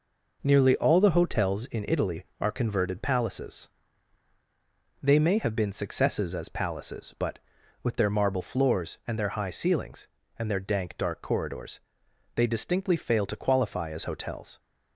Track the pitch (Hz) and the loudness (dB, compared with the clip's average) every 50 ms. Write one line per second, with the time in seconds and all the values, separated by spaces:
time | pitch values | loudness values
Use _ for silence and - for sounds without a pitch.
0 | _ _ _ _ _ _ _ _ - 139 139 139 131 131 127 - - 127 160 185 | _ _ _ _ _ _ _ _ 2 4 4 6 6 6 4 4 4 4 6 6
1 | 196 196 143 175 175 - - 120 101 95 98 104 117 - - 113 104 - 165 151 | 6 6 4 4 2 2 2 2 2 2 0 -2 -4 -4 -4 -4 -2 0 0 0
2 | 117 92 82 80 - _ _ _ 110 107 - - 117 110 101 98 92 95 92 - | 0 0 -2 -6 -8 _ _ _ -4 -4 -2 0 -2 0 2 0 0 0 -2 -4
3 | - - 135 123 120 98 - - 67 - - - - _ _ _ _ _ _ _ | -2 0 0 0 0 -2 -4 -6 -10 -10 -10 -14 -14 _ _ _ _ _ _ _
4 | _ _ _ _ _ _ _ _ _ _ _ _ _ _ _ _ _ _ _ _ | _ _ _ _ _ _ _ _ _ _ _ _ _ _ _ _ _ _ _ _
5 | - 135 143 151 151 165 196 220 - 120 110 113 107 101 98 - 104 - - - | 2 4 6 6 6 4 2 2 0 0 0 0 0 0 -2 -4 -6 -6 0 0
6 | 135 147 - - 98 85 90 85 80 - - - 98 87 82 76 - - - - | 0 2 2 0 -2 -2 -2 -6 -6 -8 -6 -4 -4 -4 -4 -6 -8 -8 -8 -10
7 | - - - _ 90 82 - - _ _ _ _ _ _ _ _ _ 123 - - | -12 -14 -6 _ -4 -4 -4 -10 _ _ _ _ _ _ _ _ _ -4 0 2
8 | 107 101 104 107 101 101 95 92 - - - 127 135 131 113 95 85 - - _ | 2 2 4 2 2 2 0 -2 -6 -4 -2 0 2 2 2 0 -2 -6 -10 _
9 | _ - 113 107 104 98 - 110 101 92 87 - - 175 185 127 69 58 - - | _ -6 -4 -2 -2 -4 -2 -4 -4 -4 -2 0 0 2 0 0 -2 -8 -14 -16
10 | - _ _ _ _ _ _ - 113 107 104 95 95 - 104 98 92 87 - - | -18 _ _ _ _ _ _ -6 -2 -2 -2 -2 0 0 -2 -2 -2 -6 -6 -4
11 | 101 87 82 _ - - 123 101 82 73 69 64 60 - - - _ _ _ _ | -4 -4 -4 _ -2 -2 -2 0 0 -4 -6 -8 -10 -12 -14 -18 _ _ _ _
12 | _ _ _ _ _ _ _ - 120 110 117 110 - - 180 190 - - 175 - | _ _ _ _ _ _ _ -2 0 0 0 -4 -2 -2 -2 -2 0 0 -2 -2
13 | - - 117 107 101 - 110 - - - 131 131 117 - - 95 85 80 78 82 | 0 0 0 0 0 -2 -6 -4 0 2 2 2 2 0 -2 -6 -4 -4 -6 -6
14 | - - 78 - - - - 50 - - - _ _ _ _ _ _ _ _ | -4 -6 -6 -6 -6 -8 -8 -10 -12 -16 -20 _ _ _ _ _ _ _ _